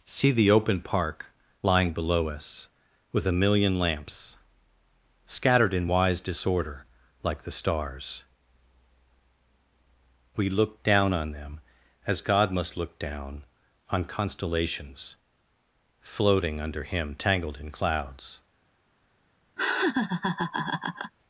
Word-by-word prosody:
See 140 - +5
the 110 -5 +6
open 110 -3 +4
park - - -2 0.4
Lying 90 -3 +4
below 85 0 +1
us 75 0 -7 0.4
with - - 0
a 90 -1 +2
million 100 0 +4
lamps 80 -5 -2 0.9
Scattered 125 -6 +5
in 90 -1 0
wise 90 0 +3
disorder 90 0 -2 0.4
like - - -3
the - - -9
stars. 70 -3 -2 2.1
We 100 -2 +1
look 110 +2 0
down 100 -2 +5
on 80 -3 -2
them 75 +1 -12 0.5
as - - +1
God 100 -1 +3
must 90 0 -3
look 85 -1 -6
down 70 -1 -8 0.5
On 90 -2 0
constellations 85 -8 -3 0.8
floating 95 -7 +1
under 75 0 -6
Him 75 -5 -4
Tangled 85 -7 0
in 75 +1 -11
clouds. 70 -4 -3
90 Hz, 100 wpm, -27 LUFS, 75-100 Hz, 2.1 s, the